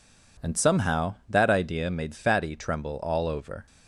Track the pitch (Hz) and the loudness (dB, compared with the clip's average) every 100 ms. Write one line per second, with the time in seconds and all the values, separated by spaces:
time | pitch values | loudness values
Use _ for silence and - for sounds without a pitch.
0 | _ - - - 85 80 151 175 95 80 | _ -20 -20 -10 -6 2 2 2 2 0
1 | 85 - - 107 113 98 82 80 85 85 | -2 -4 0 4 6 4 2 -2 -2 -2
2 | 78 - 117 107 82 76 - 80 73 73 | -6 -2 0 0 0 -8 -4 -4 -4 -6
3 | 82 82 82 76 - 50 - _ | -2 0 0 -4 -8 -14 -14 _